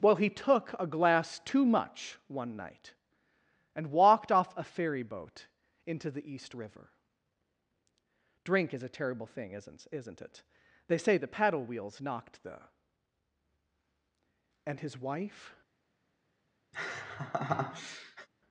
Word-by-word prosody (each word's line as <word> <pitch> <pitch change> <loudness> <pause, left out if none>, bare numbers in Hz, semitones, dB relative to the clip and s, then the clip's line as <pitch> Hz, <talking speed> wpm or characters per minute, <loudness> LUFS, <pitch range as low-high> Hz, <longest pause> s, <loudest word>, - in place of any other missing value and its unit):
Well, 210 +1 +9
he 210 +1 +3
took 235 +3 +2
a 185 - -2
glass 165 0 +3
too 270 +11 +3
much 230 -5 +1
one 125 -5 -7
night, 105 - -15 0.8
and 155 -1 -7
walked 210 +6 +8
off 185 -1 +4
a 170 - -5
ferry 155 -5 -3
boat 110 - -14 0.4
into 160 -2 -6
the 145 +2 -10
East 135 -2 -13
River. 115 -4 -14 1.6
Drink 180 -4 +2
is 135 - -7
a 130 - -9
terrible 120 -4 -6
thing, 105 -3 -11
isn't 100 0 -15
isn't - - -11
it? - - -18 0.4
They 170 - +3
say 200 +3 +4
the - - -6
paddle 205 - +1
wheels 115 0 -10
knocked 135 -4 -9
the" - - -15 2.1
"And 145 0 -6
his 145 -4 -9
wife?" 145 +10 -8
160 Hz, 120 wpm, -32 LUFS, 130-185 Hz, 2.1 s, Well